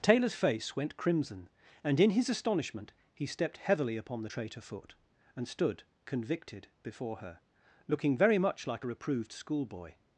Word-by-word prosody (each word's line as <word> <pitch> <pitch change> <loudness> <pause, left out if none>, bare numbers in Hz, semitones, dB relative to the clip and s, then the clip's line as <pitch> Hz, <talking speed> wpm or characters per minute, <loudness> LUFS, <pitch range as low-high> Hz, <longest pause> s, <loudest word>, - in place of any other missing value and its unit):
Taylor's 235 +3 +7
face 110 - +1
went 140 +2 -3
crimson, 125 - 0 0.3
and 145 -1 +2
in 205 +4 +9
his 250 +5 +3
astonishment 165 - -1 0.2
he 145 - -5
stepped 165 +3 -2
heavily 145 - +2
upon 115 +1 -7
the 110 - -7
traitor 110 0 -7
foot - - -13 0.4
and - - -6
stood, - - -1 0.2
convicted, 120 -4 -5 0.2
before 115 0 -7
her, 85 -2 -14 0.5
looking 145 -2 +2
very 210 - +7
much 195 -4 +1
like 120 +1 -4
a 125 - -5
reproved 120 -2 -3
schoolboy. 105 - -5
135 Hz, 160 wpm, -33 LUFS, 110-170 Hz, 0.5 s, in